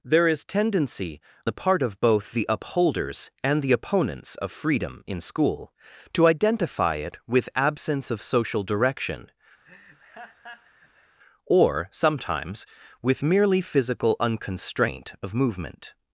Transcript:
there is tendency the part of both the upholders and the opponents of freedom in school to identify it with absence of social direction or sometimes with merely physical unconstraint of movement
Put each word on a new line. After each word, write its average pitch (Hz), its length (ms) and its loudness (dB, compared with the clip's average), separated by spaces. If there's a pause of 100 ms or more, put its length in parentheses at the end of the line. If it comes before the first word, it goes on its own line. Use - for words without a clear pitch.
there 165 240 6
is 156 160 0
tendency 180 760 0 (240)
the 113 60 0
part 185 300 0
of 110 180 -4
both 110 340 2
the 117 140 0
upholders 104 920 -2
and 143 200 0
the 135 100 0
opponents 117 640 0
of - 160 -6
freedom 98 560 -4
in 90 140 -4
school 107 500 -2 (400)
to 165 160 6
identify 160 680 2
it 76 300 -8
with 120 300 2
absence 143 540 -2
of 113 100 -2
social 113 420 0
direction 104 680 -2 (2250)
or 90 460 4
sometimes 95 760 -2 (380)
with 127 200 0
merely 190 380 2
physical 120 600 0
unconstraint 101 1000 -2
of 95 140 -10
movement 101 600 -4 (200)